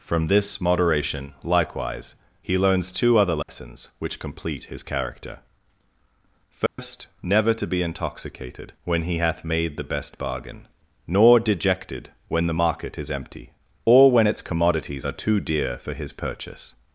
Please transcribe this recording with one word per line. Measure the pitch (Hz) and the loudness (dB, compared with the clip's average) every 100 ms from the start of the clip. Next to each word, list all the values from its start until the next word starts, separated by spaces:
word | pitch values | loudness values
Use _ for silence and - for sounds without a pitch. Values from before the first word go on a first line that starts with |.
From | - 82 80 | 0 0 4
this | 101 98 - | 4 2 0
moderation, | 87 87 87 78 76 71 69 - | 2 2 4 2 -2 -6 -10 -10
likewise, | 82 87 85 - 60 58 - - _ _ | 0 0 0 -4 -6 -8 -12 -18 _ _
he | - 92 | -2 2
learns | 95 92 87 | 4 2 -2
two | - 120 113 | 0 4 4
other | 92 | 4
lessons, | 78 - - 60 58 - _ | 0 -4 -10 -12 -14 -18 _
which | 80 - | -8 -6
complete | 76 71 85 69 | -8 -6 -6 -6
his | - 67 | -8 -10
character. | - 69 62 58 60 53 _ _ _ _ _ _ _ _ _ _ _ | -6 -4 -4 -8 -14 -14 _ _ _ _ _ _ _ _ _ _ _
First, | _ 107 - - - - _ | _ -4 -4 -12 -12 -16 _
never | 87 101 107 | 0 2 2
to | 113 92 | 0 -2
be | 90 | 0
intoxicated | 85 80 80 - 76 - 64 - - - | -2 -4 -6 -6 -12 -10 -12 -12 -16 -10
when | - 85 | -2 -2
he | 85 82 | 0 0
hath | 82 80 | 0 -2
made | 80 80 85 73 | -2 -2 -2 -4
the | 69 | -6
best | 73 - - | -4 -6 -6
bargain, | 67 64 62 55 57 _ _ _ - | -6 -6 -10 -16 -20 _ _ _ -2
nor | 92 113 120 | 6 8 8
dejected | 107 92 95 92 - 65 - _ _ | 4 2 0 0 -4 -12 -12 _ _
when | 82 85 | 0 2
the | 82 | 2
market | 85 78 69 - | 0 0 -8 -8
is | 73 | -6
empty, | 71 64 64 53 _ _ _ | -6 -8 -14 -16 _ _ _
or | - 123 135 | 6 8 8
when | 123 107 | 6 4
its | - | 0
commodities | - 85 85 80 - 69 | -2 0 2 2 -4 -6
are | 73 | -6
too | - - 107 | -4 0 0
dear | 73 78 65 62 | 0 -2 -2 -4
for | - | -8
his | 69 71 | -8 -8
purchase. | - 69 - - - - _ _ | -6 -8 -8 -12 -14 -16 _ _